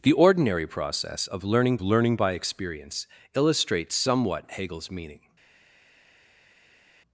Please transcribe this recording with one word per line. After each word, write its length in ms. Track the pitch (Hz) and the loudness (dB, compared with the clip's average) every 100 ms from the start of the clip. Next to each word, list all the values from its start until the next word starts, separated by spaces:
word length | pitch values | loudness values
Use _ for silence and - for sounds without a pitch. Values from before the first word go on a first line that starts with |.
The 100 | 131 | 4
ordinary 520 | 143 175 185 123 87 | 6 6 6 2 0
process 600 | 80 - 73 - 80 76 - | -4 -6 -6 -6 -6 -6 -6
of 160 | 95 | -4
learning 340 | 98 117 123 120 | 0 2 2 0
learning 360 | 95 113 117 110 | 2 2 2 2
by 160 | 98 | 0
experience 720 | 87 - - 92 76 71 - - - _ | -2 -6 -6 -10 -10 -10 -12 -12 -20 _
illustrates 600 | 131 151 147 - 90 80 | 0 0 0 0 -2 -2
somewhat 580 | - 131 127 110 78 - | 0 2 2 0 -2 -8
Hegel's 380 | - 92 82 - | -10 -8 -8 -10
meaning. 400 | 92 80 73 _ _ _ _ _ _ _ _ _ _ _ _ _ _ _ _ _ _ _ | -10 -12 -16 _ _ _ _ _ _ _ _ _ _ _ _ _ _ _ _ _ _ _